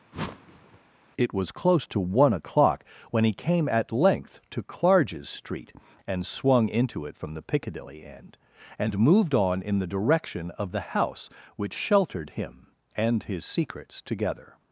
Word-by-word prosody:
It 120 Hz, -, +1 dB
was 95 Hz, -4 st, -3 dB
close 180 Hz, -7 st, +3 dB
to 105 Hz, -, -2 dB
one 105 Hz, +10 st, +5 dB
o'clock -, -, +3 dB, 0.3 s
when 115 Hz, -1 st, +3 dB
he 110 Hz, -1 st, +4 dB
came 165 Hz, -, 0 dB
at 115 Hz, -1 st, +1 dB
length 160 Hz, +12 st, +2 dB
to -, -, -5 dB
Clarges 175 Hz, -, +2 dB
Street -, -, -9 dB, 0.3 s
and 90 Hz, -2 st, -3 dB
swung 125 Hz, +3 st, +3 dB
into 115 Hz, -, -1 dB
it 75 Hz, -, -10 dB
from 75 Hz, -, -9 dB
the 80 Hz, -, -8 dB
Piccadilly 75 Hz, 0 st, -6 dB
end, 70 Hz, -1 st, -18 dB, 0.4 s
and 105 Hz, -1 st, -1 dB
moved 155 Hz, -, +5 dB
on 95 Hz, -5 st, +2 dB
in 100 Hz, +1 st, -1 dB
the 95 Hz, -, -2 dB
direction 100 Hz, -, 0 dB
of 100 Hz, 0 st, -6 dB
the -, -, -5 dB
house -, -, -1 dB, 0.3 s
which 100 Hz, 0 st, -5 dB
sheltered 175 Hz, -, +1 dB
him -, -, -9 dB, 0.3 s
and 115 Hz, 0 st, +1 dB
his 95 Hz, -5 st, -6 dB
secrets -, -, -5 dB
together. -, -, -5 dB
110 Hz, 155 wpm, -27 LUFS, 95-145 Hz, 0.4 s, one